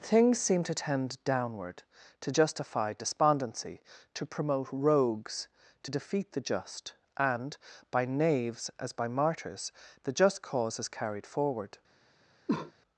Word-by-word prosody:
Things 235 Hz, +2 st, +7 dB
seem 190 Hz, -7 st, +4 dB
to 165 Hz, 0 st, -2 dB
tend 130 Hz, -4 st, -2 dB
downward, 115 Hz, -9 st, -2 dB, 0.4 s
to -, -, -3 dB
justify 140 Hz, -7 st, +2 dB
despondency, 130 Hz, +1 st, +1 dB, 0.3 s
to -, -, -4 dB
promote 140 Hz, -4 st, -2 dB
rogues, 135 Hz, -6 st, +2 dB, 0.3 s
to 135 Hz, -, -8 dB
defeat 145 Hz, +8 st, -3 dB
the 140 Hz, -, -3 dB
just; -, -, -5 dB, 0.2 s
and, 135 Hz, +1 st, 0 dB, 0.3 s
by 125 Hz, -1 st, +3 dB
knaves, 130 Hz, -4 st, +1 dB
as 130 Hz, -1 st, -6 dB
by 120 Hz, -1 st, -3 dB
martyrs, 145 Hz, +7 st, -1 dB, 0.3 s
the 135 Hz, -, -3 dB
just 195 Hz, +7 st, +5 dB
cause 115 Hz, -3 st, -2 dB
is 115 Hz, -3 st, -4 dB
carried 105 Hz, -3 st, -6 dB
forward. 145 Hz, -3 st, -2 dB
135 Hz, 125 wpm, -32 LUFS, 120-155 Hz, 0.4 s, Things